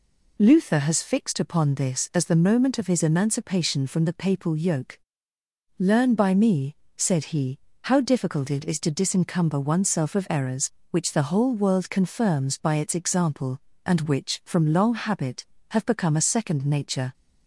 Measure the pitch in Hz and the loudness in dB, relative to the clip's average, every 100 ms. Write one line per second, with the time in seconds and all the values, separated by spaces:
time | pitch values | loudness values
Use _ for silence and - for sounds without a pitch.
0 | _ _ _ - 214 320 - 156 143 160 | _ _ _ 2 6 6 4 0 2 -2
1 | - 277 - - 165 165 151 139 135 127 | -2 -4 -4 -6 -2 2 2 0 -2 -4
2 | - 175 - 165 180 240 262 240 185 170 | -2 -2 2 4 4 4 2 0 -2 0
3 | 160 165 214 240 - 185 156 147 135 165 | 2 2 0 -2 -2 -2 -2 -2 -2 0
4 | 165 - 190 185 175 156 175 143 127 - | -2 -2 -2 -2 -2 -2 -2 -2 -6 -18
5 | _ _ _ _ _ _ _ _ 185 220 | _ _ _ _ _ _ _ _ 2 4
6 | 254 226 196 190 233 156 135 - - - | 4 2 4 4 4 2 -2 -10 -20 -8
7 | - 175 - 156 131 135 - - - 269 | -2 -2 -2 -4 -4 -8 -16 -14 0 0
8 | 247 254 175 151 135 139 156 156 170 147 | 2 0 0 -4 -4 -4 -4 -4 -4 -2
9 | 190 190 165 185 160 143 139 170 196 - | 0 0 0 0 0 0 0 0 0 -2
10 | 151 202 185 156 131 131 - - - 175 | -2 -2 -2 -4 -2 -4 -8 -10 -4 -4
11 | - 160 139 185 254 220 202 185 - 196 | 0 -2 0 0 0 0 0 0 0 -2
12 | 185 - 220 147 135 - 160 151 151 175 | -2 0 0 0 -2 -2 -2 -2 -2 -4
13 | - 180 170 - 131 127 - _ - 135 | -2 0 0 -2 -6 -6 -12 _ -2 0
14 | 156 135 - - - 175 156 165 220 220 | 2 -2 -2 -10 -2 0 2 2 2 0
15 | 214 190 131 120 - - _ - - 220 | -4 -4 -4 -8 -18 -20 _ -4 -2 0
16 | 170 151 - 233 - 147 139 147 - - | 2 2 0 -2 -2 -2 0 -2 -2 -6
17 | 131 _ _ _ | -6 _ _ _